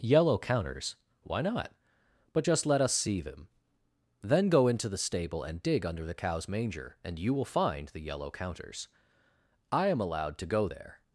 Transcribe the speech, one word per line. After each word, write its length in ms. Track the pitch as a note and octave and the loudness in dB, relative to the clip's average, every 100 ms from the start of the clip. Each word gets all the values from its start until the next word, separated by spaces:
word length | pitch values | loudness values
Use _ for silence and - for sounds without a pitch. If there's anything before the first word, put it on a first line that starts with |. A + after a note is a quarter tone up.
"Yellow 360 | A#2 D3 E3+ G#2+ | 8 6 6 2
counters, 560 | - B2 D#2 C2 - - _ _ | 2 0 0 -6 -8 -10 _ _
why 220 | - G#2+ | -4 -2
not? 320 | G3+ A#3+ - _ _ _ _ _ _ | 0 -2 -6 _ _ _ _ _ _
But 120 | D#3+ | 0
just 220 | D3+ B2+ | 2 2
let 160 | D3+ C#3 | 4 4
us 120 | C3 | 4
see 280 | - - G2 | 2 0 -2
them." 280 | D2 C#2+ - _ _ _ _ _ _ _ | -4 -12 -18 _ _ _ _ _ _ _
"Then 280 | G2+ D#3 G3 | 2 2 6
go 200 | D#3+ B2 | 6 6
into 200 | A#2 A2+ | 2 -2
the 80 | F#2+ | -4
stable 460 | - F2+ E2+ E2 | -2 -2 -2 -4
and 180 | C#2 E2+ | -6 -6
dig 240 | D#3+ D3 | -2 0
under 200 | E2+ E2 | -2 -4
the 100 | D#2+ | -8
cow's 320 | E2 F#2 E2 - | -4 -2 -2 -4
manger, 500 | G2+ A#2 E2+ B1+ - | -4 -4 -6 -12 -12
and 160 | F2 D#2+ | -10 -4
you 160 | G2+ | 0
will 100 | C#3 | 0
find 440 | A#2+ - E3+ D2 D2 | 0 0 0 -2 -10
the 120 | E2 | -10
yellow 300 | D#2 C#2+ C#2+ | -8 -6 -8
counters. 560 | - F#2 E2 - - - _ _ _ _ _ _ _ _ | -6 -8 -8 -12 -12 -14 _ _ _ _ _ _ _ _
I 160 | C#3 G3 | 2 2
am 120 | D3+ | 2
allowed 380 | F#2 D#2+ D2+ - | 0 0 -2 -4
to 80 | F2 | -2
go 220 | G#2+ G2+ | 0 0
there." 340 | - - - _ | -4 -16 -20 _